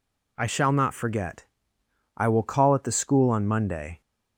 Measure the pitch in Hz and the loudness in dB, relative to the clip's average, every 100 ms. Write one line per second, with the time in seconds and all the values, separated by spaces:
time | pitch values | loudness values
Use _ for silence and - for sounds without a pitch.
0 | _ _ _ - 117 - 139 139 135 - | _ _ _ -6 -4 0 2 2 0 -2
1 | 117 107 87 - _ _ _ _ _ _ | -4 -4 -6 -10 _ _ _ _ _ _
2 | _ - 117 113 107 143 139 139 120 - | _ -2 0 2 0 2 2 2 -2 -6
3 | - 139 127 110 101 110 104 82 76 82 | 0 2 4 2 0 0 -2 -4 -8 -14
4 | _ _ _ | _ _ _